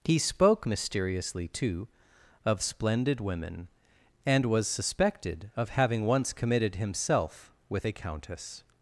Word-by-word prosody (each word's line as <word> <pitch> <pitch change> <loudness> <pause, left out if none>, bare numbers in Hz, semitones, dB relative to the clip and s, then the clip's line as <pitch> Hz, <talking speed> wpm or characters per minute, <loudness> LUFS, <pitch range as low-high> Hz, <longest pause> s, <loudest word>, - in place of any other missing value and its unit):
He 160 0 +4
spoke 195 - +5
mysteriously, 95 -4 -2
too, 90 +4 -4 0.6
of 105 -4 +2
splendid 120 +5 +1
women, 85 -3 -6 0.6
and 135 -1 +5
was 110 -2 +2
suspected 190 - -1
of 115 -3 -3
having 115 -3 +2
once 125 +3 +2
committed 120 -4 +1
himself 100 -2 -1 0.2
with - - -4
a - - -1
Countess. 75 -1 -10
110 Hz, 125 wpm, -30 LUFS, 95-130 Hz, 0.6 s, spoke